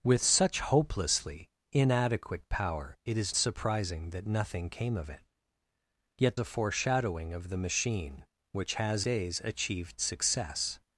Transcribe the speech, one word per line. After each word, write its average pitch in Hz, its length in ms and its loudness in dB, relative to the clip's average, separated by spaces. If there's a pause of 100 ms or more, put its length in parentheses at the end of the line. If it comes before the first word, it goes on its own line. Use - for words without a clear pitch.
With 123 200 6
such - 380 4
hopelessly - 880 2 (200)
inadequate 123 800 2
power 80 560 -2
it 113 120 0
is 107 180 0
surprising 98 720 -2
that 92 160 -8
nothing 104 420 -2
came 117 280 -2
of 78 120 -4
it, 73 120 -12 (960)
yet 123 220 2
a 117 60 -2
foreshadowing 104 840 0
of 87 200 -6
the 92 100 -2
machine 87 640 -2 (280)
which - 280 -2
has 107 260 0
days 98 420 -2
achieved 92 560 -4
success. - 800 -2 (180)